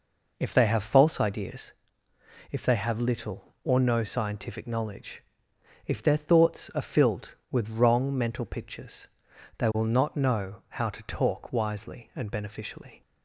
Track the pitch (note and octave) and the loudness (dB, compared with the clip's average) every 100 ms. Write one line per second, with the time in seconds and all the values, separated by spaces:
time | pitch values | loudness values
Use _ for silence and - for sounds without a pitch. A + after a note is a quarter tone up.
0 | _ _ _ _ B2 - A2 A2 - C3+ | _ _ _ _ 2 4 4 2 4 6
1 | D#3 - G#2+ G2+ F#2 - - _ _ _ | 6 2 -2 -2 -8 -8 -14 _ _ _
2 | _ _ _ - - - - A2 A2+ A2+ | _ _ _ -20 -10 -4 0 0 0 0
3 | A#2+ A#2 - G2+ - _ - C3 B2+ A#2 | 0 -2 -4 -10 -14 _ 0 2 4 2
4 | A2 - G#2 G#2 - G#2 A#2+ A#2 A2 G2 | 0 -2 -2 -4 -8 -8 -6 -4 -4 -8
5 | - - _ _ _ _ _ - - C#3 | -14 -18 _ _ _ _ _ -14 -6 0
6 | - D3+ - E3 E3 - - D3+ - - | 2 0 4 6 6 2 -6 -6 0 4
7 | C3 G#2 - - _ B2+ A2 A2 A#2+ A#2+ | 4 2 -10 -20 _ -4 -2 2 4 4
8 | C3+ C3+ A#2 - A#2 - - - B2 - | 0 -2 -4 -4 -6 -8 -8 -14 -12 -16
9 | - _ _ - - - A#2+ A2 A2+ A#2+ | -18 _ _ -20 -20 -2 0 2 2 2
10 | C#3+ D3+ C3+ A2+ F#2+ G#2 _ - A2+ - | 0 0 0 0 -4 -10 _ -4 -4 -4
11 | - - B2 F#2+ - A#2+ G#2+ G#2 - B2 | -10 -2 0 -2 -4 -2 -2 -4 -8 -12
12 | - - G#2+ G#2+ G2+ - G2+ - - - | -12 -8 -6 -4 -6 -8 -10 -12 -18 -20
13 | _ _ | _ _